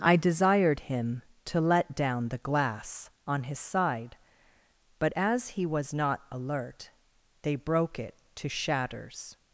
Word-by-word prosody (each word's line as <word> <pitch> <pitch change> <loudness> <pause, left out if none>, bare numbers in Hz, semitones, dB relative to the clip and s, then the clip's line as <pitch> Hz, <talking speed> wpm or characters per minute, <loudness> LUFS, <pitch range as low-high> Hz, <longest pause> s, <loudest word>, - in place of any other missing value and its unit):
I 170 +1 +8
desired 180 -2 +5
him 120 -2 -3 0.2
to 170 - +1
let 170 -3 +4
down 125 -5 0
the 130 - -5
glass 135 -4 -1 0.2
on 140 -1 0
his 140 +2 -6
side, 125 -13 0 0.8
but, 155 0 +2
as 235 +6 +2
he 185 -4 -2
was 150 -3 -2
not 145 -2 0
alert, 130 0 -6 0.5
they 145 -1 0
broke 165 +4 0
it - - -8 0.2
to 145 - -5
shatters. 135 -2 -3
145 Hz, 140 wpm, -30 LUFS, 130-170 Hz, 0.8 s, I